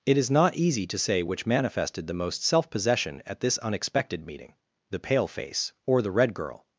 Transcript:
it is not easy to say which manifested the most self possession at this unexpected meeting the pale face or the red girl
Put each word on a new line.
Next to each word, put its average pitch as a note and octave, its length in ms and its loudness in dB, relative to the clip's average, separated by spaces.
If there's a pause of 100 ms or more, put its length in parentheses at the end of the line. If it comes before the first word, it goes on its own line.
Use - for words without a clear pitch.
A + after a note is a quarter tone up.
it C#3 120 6
is B2+ 140 2
not D#3 240 4
easy D3 320 0
to G2+ 100 -4
say F#2 240 2
which F2+ 240 -4
manifested G#2+ 600 0
the F2+ 60 -4
most F2 300 -4
self E3 260 2
possession G2+ 560 0
at - 140 -10
this B2 200 0
unexpected G2+ 680 -4
meeting D2+ 300 -14 (340)
the F#2+ 100 -4
pale B2 280 0
face - 460 -8 (120)
or B2+ 160 4
the G#2 80 -2
red A#2 220 4
girl C#2 340 -10 (120)